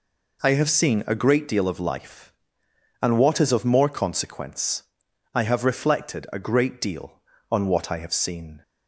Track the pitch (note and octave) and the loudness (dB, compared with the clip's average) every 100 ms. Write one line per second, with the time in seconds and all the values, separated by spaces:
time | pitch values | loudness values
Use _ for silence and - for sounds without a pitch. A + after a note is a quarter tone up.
0 | _ _ _ _ C3+ C#3 D3+ - D#3+ G#2+ | _ _ _ _ 2 2 2 2 2 2
1 | - A2 B2 D3 - G#2 F#2 F2 F2 C2+ | 0 0 4 2 2 0 0 -2 -4 -4
2 | - - - _ _ _ _ _ _ _ | -10 -20 -20 _ _ _ _ _ _ _
3 | A#2+ A#2 C3+ D#3 C#3 A#2+ B2 B2+ C#3+ - | 0 4 4 4 2 2 4 4 2 0
4 | F#2+ - - - C#2+ - - - _ _ | -4 -2 -8 -10 -12 -8 -6 -8 _ _
5 | _ _ _ B2 A2 A#2+ B2 B2 D3+ C#3+ | _ _ _ -2 0 2 0 0 0 0
6 | - E2+ - G2+ F#2+ A#2+ C3 C3 G#2 D#2+ | -2 -12 -10 -10 0 0 0 -4 -6 -6
7 | - _ _ _ _ G#2+ G2 F2 - E2+ | -12 _ _ _ _ 0 2 0 0 -8
8 | E2 - - E2+ E2 D2+ _ _ | -6 -6 -6 -8 -12 -16 _ _